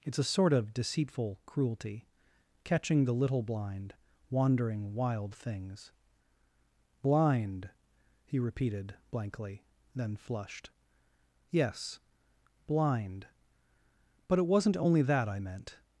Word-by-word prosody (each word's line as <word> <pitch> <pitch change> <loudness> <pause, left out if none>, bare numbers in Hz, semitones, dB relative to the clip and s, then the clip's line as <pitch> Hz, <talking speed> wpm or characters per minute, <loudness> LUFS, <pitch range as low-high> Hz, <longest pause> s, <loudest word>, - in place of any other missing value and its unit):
It's 145 -1 -5
a - - +4
sort 180 - +5
of 110 -5 +2
deceitful 120 -5 -2
cruelty, 115 -5 -3 0.6
catching 160 -4 +3
the 125 - +1
little 130 0 +1
blind, 100 -3 -6 0.4
wandering 120 -6 +1
wild 110 -4 -2
things." 100 -4 -10 1.1
"Blind?" 125 -10 +3 0.6
he 140 - -2
repeated 110 -5 -3 0.2
blankly, 105 -3 -7 0.3
then 120 -6 -4
flushed. 105 -2 -9 0.8
"Yes, - - 0 0.7
blind. 120 -11 0 1.0
But 185 - +4
it 180 - +3
wasn't 205 +1 +5
only 170 -2 +5
that 135 -4 +3
I 100 -1 -5
meant." 95 0 -10
120 Hz, 105 wpm, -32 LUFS, 105-140 Hz, 1.1 s, sort